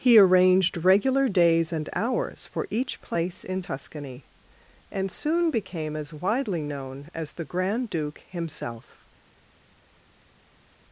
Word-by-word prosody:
He 245 Hz, -3 st, +7 dB
arranged 185 Hz, -3 st, +6 dB
regular 260 Hz, +9 st, +4 dB
days 170 Hz, -3 st, +4 dB
and 155 Hz, -2 st, -2 dB
hours 240 Hz, +3 st, -2 dB
for -, -, -3 dB
each 255 Hz, +4 st, -2 dB
place 175 Hz, +2 st, -3 dB
in 185 Hz, 0 st, -3 dB
Tuscany, 140 Hz, -4 st, -8 dB, 0.7 s
and 195 Hz, -1 st, -2 dB
soon 335 Hz, +2 st, +1 dB
became 165 Hz, -, -3 dB
as 150 Hz, +1 st, -7 dB
widely 195 Hz, -, -1 dB
known 140 Hz, 0 st, -6 dB
as 160 Hz, -2 st, -5 dB
the 165 Hz, -, -5 dB
Grand 190 Hz, -, -1 dB
Duke 150 Hz, -2 st, -4 dB
himself. 160 Hz, -10 st, -7 dB
180 Hz, 120 wpm, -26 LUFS, 155-205 Hz, 0.7 s, He